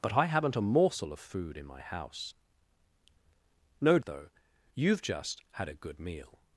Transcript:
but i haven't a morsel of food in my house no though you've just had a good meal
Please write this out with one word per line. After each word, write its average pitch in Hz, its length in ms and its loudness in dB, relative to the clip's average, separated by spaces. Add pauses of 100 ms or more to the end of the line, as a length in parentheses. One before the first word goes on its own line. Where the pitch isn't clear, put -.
but 107 160 2
i 151 80 6
haven't 156 300 2
a 123 60 2
morsel 110 520 4
of 76 60 -12
food 85 380 -8
in 71 80 -10
my 67 160 -14
house - 520 -10 (1500)
no 160 260 6
though 71 220 -10 (480)
you've 185 260 2
just - 400 -6 (120)
had 90 160 -4
a 73 60 -10
good 73 240 -12
meal 80 400 -10 (180)